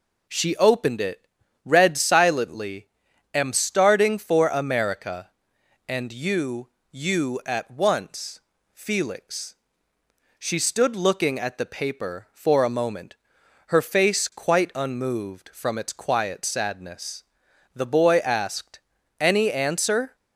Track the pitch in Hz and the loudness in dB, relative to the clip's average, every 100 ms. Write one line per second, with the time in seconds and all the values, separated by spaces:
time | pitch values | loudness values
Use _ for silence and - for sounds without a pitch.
0 | _ _ _ - - - 202 233 143 113 | _ _ _ -6 -4 4 4 4 -2 -2
1 | 98 - _ _ _ _ 123 160 185 143 | -6 -6 _ _ _ _ 4 6 6 2
2 | - 170 175 147 107 101 104 98 _ _ | 2 6 4 2 -4 -6 -10 -10 _ _
3 | _ _ _ 147 135 123 - 196 196 208 | _ _ _ -4 -2 -2 -2 4 4 4
4 | 214 214 - 165 160 139 139 123 107 95 | 2 0 0 2 2 0 -2 -2 -2 -4
5 | 101 90 92 _ _ _ _ _ - 127 | -8 -10 -12 _ _ _ _ _ -8 -8
6 | 123 117 170 196 139 120 123 _ _ 135 | -8 -8 -4 -4 -4 -8 -12 _ _ -8
7 | 160 185 135 123 - 117 - 127 202 143 | -2 0 -2 -4 -4 -6 -6 -2 0 0
8 | 92 - - - _ _ _ _ - 208 | -4 -14 -14 -16 _ _ _ _ -4 -2
9 | 131 92 _ - - _ _ _ _ _ | -2 -6 _ -12 -12 _ _ _ _ _
10 | _ _ _ _ - 165 - - 254 214 | _ _ _ _ -6 -2 -2 2 0 2
11 | 180 190 156 131 123 - 117 - 139 135 | 0 2 -2 -2 -6 -6 -8 -4 -6 -4
12 | 98 90 _ _ 160 143 123 120 120 98 | -8 -10 _ _ 2 4 4 0 -4 -6
13 | 90 - _ _ _ _ _ 165 - 196 | -14 -20 _ _ _ _ _ 2 2 2
14 | 196 202 - - - 175 175 135 135 123 | 2 2 -6 -4 0 2 2 -4 -6 -4
15 | 131 120 98 95 - - 123 110 - - | -4 -4 -6 -12 -20 -6 -4 -4 -8 -8
16 | - 120 104 90 - 123 104 95 90 87 | -2 -2 -2 -6 -6 -4 -4 -6 -14 -14
17 | - - _ _ _ _ _ 123 127 151 | -14 -14 _ _ _ _ _ -10 0 4
18 | 170 170 127 113 98 - - - _ _ | 4 4 2 -2 -2 -8 -12 -20 _ _
19 | _ _ 160 202 220 135 139 170 - 214 | _ _ 0 2 0 0 -2 -2 -2 -2
20 | 262 _ _ | -4 _ _